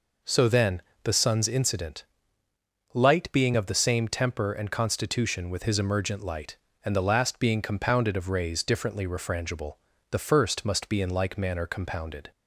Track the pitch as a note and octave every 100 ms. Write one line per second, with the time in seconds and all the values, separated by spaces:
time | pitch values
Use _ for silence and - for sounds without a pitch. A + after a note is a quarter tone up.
0 | _ _ - - A#2+ B2 G#2+ F2+ _ _
1 | - - B2 A2 A2 B2+ B2+ F#2+ E2 -
2 | - _ _ _ _ _ _ _ _ B2
3 | B2+ E3 - C#3 B2+ A#2+ F#2+ G2 - A#2
4 | A2+ - B2+ - G#2 G#2 G#2 - A2+ -
5 | G#2 - A2+ - F2 F2+ - G#2 G2 G#2
6 | G2 G2+ G2 D#2 D#2 - _ _ - G2
7 | F#2 A2+ B2+ - A#2+ A2 - G2+ - B2
8 | A2 F#2+ F2+ F#2 E2+ E2 - A#2 A#2 G2+
9 | F#2 F2 - F2 E2+ D#2+ D2+ - _ _
10 | _ - - D3+ G#2+ - G#2 F#2+ - G#2
11 | F2+ F#2 F#2+ - F#2 F2 E2+ - F2+ F2
12 | D#2+ D2 - _